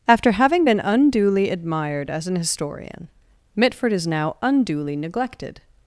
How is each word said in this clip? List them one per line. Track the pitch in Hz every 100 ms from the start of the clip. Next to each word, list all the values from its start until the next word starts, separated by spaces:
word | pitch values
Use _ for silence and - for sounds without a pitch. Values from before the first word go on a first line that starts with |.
| -
After | 226 247
having | 196 269 349
been | 302 208
unduly | 196 226 294 240 202 196 196
admired | 180 165 156 151 147 139
as | 151 170
an | 180
historian, | 165 - 147 - - - 170 _ _ _ _ 208
Mitford | 247 - 240
is | 196 165
now | 156 151 -
unduly | 185 277 226 147 147 147
neglected. | 160 226 254 - 135 - _ _